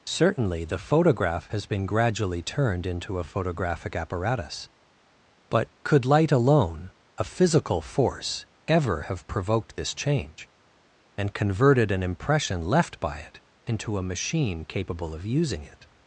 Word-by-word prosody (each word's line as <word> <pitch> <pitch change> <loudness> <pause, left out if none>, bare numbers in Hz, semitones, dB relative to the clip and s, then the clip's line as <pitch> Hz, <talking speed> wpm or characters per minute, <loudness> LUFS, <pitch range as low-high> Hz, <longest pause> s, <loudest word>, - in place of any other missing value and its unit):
Certainly 110 - +1
the 80 - -4
photograph 125 - +2
has 105 -2 -4
been 100 -3 -3
gradually 105 -4 0
turned 100 - -1
into 90 +1 -5
a 90 - -3
photographic 90 0 -4
apparatus; - - -4 0.8
but - - +2 0.2
could 145 -5 +4
light 150 +3 +6
alone, 120 - +4 0.3
a - - -1
physical 170 -6 +3
force, - - -2 0.2
ever 155 -9 +3
have 95 -2 -8
provoked 110 0 -2
this 75 +1 -3
change, 140 - -3 0.7
and 100 0 -4
converted 115 +3 +4
an 95 -2 0
impression 90 - 0
left - - +1
by - - -4
it - - -16 0.3
into 110 -2 -3
a - - -4
machine 90 - -2
capable 85 -3 -6
of 80 +6 -11
using 135 - -1
it? - - -22
100 Hz, 140 wpm, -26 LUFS, 90-140 Hz, 0.8 s, light